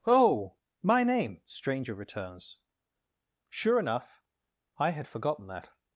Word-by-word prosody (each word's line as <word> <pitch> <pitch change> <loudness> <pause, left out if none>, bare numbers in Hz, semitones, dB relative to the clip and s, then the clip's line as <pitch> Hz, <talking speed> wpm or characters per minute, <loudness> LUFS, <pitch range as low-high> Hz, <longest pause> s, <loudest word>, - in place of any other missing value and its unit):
"Oh, 230 - +6 0.2
my 235 +6 +5
name," 245 -2 +1
stranger 135 -4 -3
returns. 95 -3 -10 0.9
"Sure 235 +2 +3
enough; - - -3 0.6
I - - +2
had 150 -4 -7
forgotten 145 -10 -3
that." 95 -2 -11
135 Hz, 110 wpm, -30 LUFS, -, 0.9 s, Oh